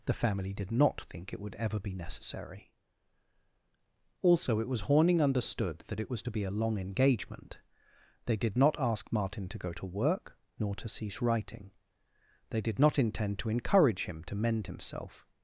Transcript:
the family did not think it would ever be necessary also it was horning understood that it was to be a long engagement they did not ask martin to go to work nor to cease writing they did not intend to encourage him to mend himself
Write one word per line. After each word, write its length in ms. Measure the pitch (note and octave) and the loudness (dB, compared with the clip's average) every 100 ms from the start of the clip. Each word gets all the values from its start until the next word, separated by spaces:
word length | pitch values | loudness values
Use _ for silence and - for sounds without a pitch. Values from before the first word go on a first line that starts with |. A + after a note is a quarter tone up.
the 80 | - | -2
family 400 | - A#2 G2 F#2+ | 0 0 0 -2
did 180 | G2+ F#2+ | -4 -2
not 300 | A2+ C#3+ - | 4 2 2
think 340 | - F2 F#2+ | -12 -12 -8
it 80 | G2 | -8
would 140 | G2+ | -8
ever 240 | - A2 G#2 | -4 -2 -2
be 140 | G2 | -4
necessary 800 | F#2 E2+ - - - D#2 F#2+ - _ _ _ _ _ _ _ _ _ _ _ _ _ _ _ | -6 -4 -4 -4 -8 -10 -12 -16 _ _ _ _ _ _ _ _ _ _ _ _ _ _ _
also 380 | F3+ E3+ - A2 | 4 4 4 0
it 100 | A2+ | 0
was 120 | B2+ | -2
horning 400 | - C#3+ E3+ E3+ | 4 4 6 4
understood 580 | C#3+ B2+ - - F#2+ D#2 - | 4 2 0 0 -2 -4 -8
that 140 | G2+ | -6
it 80 | G#2+ | -4
was 140 | A#2 | -4
to 100 | - | -2
be 120 | G#2+ | -4
a 80 | F#2+ | -2
long 280 | G#2 A2+ G#2+ | -2 0 -2
engagement 800 | F#2+ G2 C#3 B2+ - - - - _ _ _ _ _ _ | -2 2 2 2 -4 -12 -14 -18 _ _ _ _ _ _
they 120 | - A2 | -2 0
did 200 | A2+ G#2 | 0 4
not 220 | C#3+ - | 2 2
ask 340 | B2 A2+ - | -2 -2 -2
martin 360 | A2+ G2 - F#2 | -2 -2 -4 -6
to 100 | G#2 | -6
go 140 | F2+ | -6
to 140 | E2+ F#2+ | -6 -6
work 520 | F#2+ C3 F#3 - - _ - | 0 0 0 -6 -20 _ -4
nor 160 | G#2+ G2+ | -4 -2
to 120 | A2+ | -4
cease 320 | - G#2+ - | -4 -4 -2
writing 500 | A#2+ A#2 G2+ - G2 _ _ _ _ _ _ _ _ | 0 0 -2 -12 -16 _ _ _ _ _ _ _ _
they 100 | A2+ | -2
did 180 | A2 G#2 | -2 4
not 200 | D3+ - | 4 4
intend 400 | A2+ - G#2 G2+ | 0 0 -2 -2
to 100 | A2+ | -2
encourage 560 | A#2 - G3+ C#3+ F#2+ | -2 4 6 6 4
him 180 | - D#2+ | -6 -8
to 100 | E2+ | -6
mend 340 | G2+ A2+ A2+ G2+ | -2 0 0 -4
himself 580 | D2+ - - - - _ _ | -6 -6 -6 -10 -14 _ _